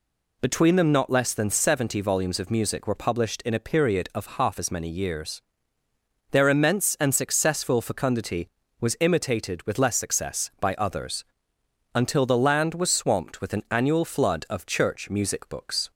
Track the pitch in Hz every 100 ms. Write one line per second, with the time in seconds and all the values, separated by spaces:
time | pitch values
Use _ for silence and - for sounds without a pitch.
0 | _ _ _ _ 127 - 165 180 160 143
1 | - 127 117 - 104 - - 147 113 107
2 | 101 95 92 90 92 113 104 - - 101
3 | - 117 113 - 123 113 - 160 139 95
4 | 85 110 - - 120 95 85 87 82 85
5 | 95 78 78 - _ _ _ _ _ _
6 | _ _ _ 139 139 143 151 196 - -
7 | 139 - 139 - 160 147 - 120 - -
8 | 135 117 - 87 85 _ _ _ 117 -
9 | 165 165 - 113 - 87 - 107 131 -
10 | 90 - 71 - - _ 98 95 101 78
11 | 65 - - _ _ _ _ _ _ 117
12 | 123 151 127 123 139 147 160 170 180 -
13 | 143 101 - - 98 101 - 113 135 160
14 | 165 - 117 82 - 101 - - 113 -
15 | - 101 101 - - 73 - - -